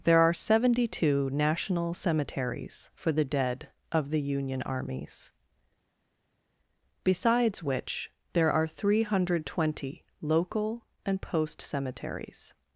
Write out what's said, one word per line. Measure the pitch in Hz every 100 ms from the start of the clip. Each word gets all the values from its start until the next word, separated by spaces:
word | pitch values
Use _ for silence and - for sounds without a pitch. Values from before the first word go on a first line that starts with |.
There | - 165
are | 165
seventy | 170 - 220 247 240 233
two | - 151 139 135
National | 139 151 165 - 175 170
Cemeteries | 175 - 160 143 - 123 - - - -
for | _ 170
the | 147
dead | 139 139 127 127 - _ _
of | 165 139
the | 151
Union | 143 139 135 131
armies., | - 131 127 131 - - - _ _ _ _ _ _ _ _ _ _ _ _ _ _ _ _ _ 185
besides | 185 233 240 233 -
which | 151 131 - - - _ _
there | 170 160
are | 156 160
three | - 202 214
hundred | 214 202 180 170 156
twenty | - 156 151 135 - _ _
local | 151 160 180 220 214 233 _ _ -
and | 196
Post | - 160 156 -
cemeteries. | - - 135 131 139 80 - - - _ _